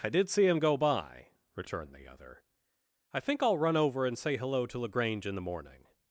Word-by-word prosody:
I - - -1
did 185 +3 +2
see 200 -1 +5
him 175 -3 +4
go 155 -2 +3
by," 80 - -1 0.3
returned 75 -4 -8
the 70 -1 -20
other. 65 +1 -21 0.7
"I - - -1
think 280 0 -2
I'll 220 -7 +4
run 165 +1 +2
over 135 -4 +2
and 125 -2 -2
say 140 +1 -2
'hello' 130 -1 -1
to 125 - -8
Lagrange 110 -3 -2
in 100 - -4
the 95 - -6
morning. 75 -8 -10
125 Hz, 215 wpm, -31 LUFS, -, 0.7 s, see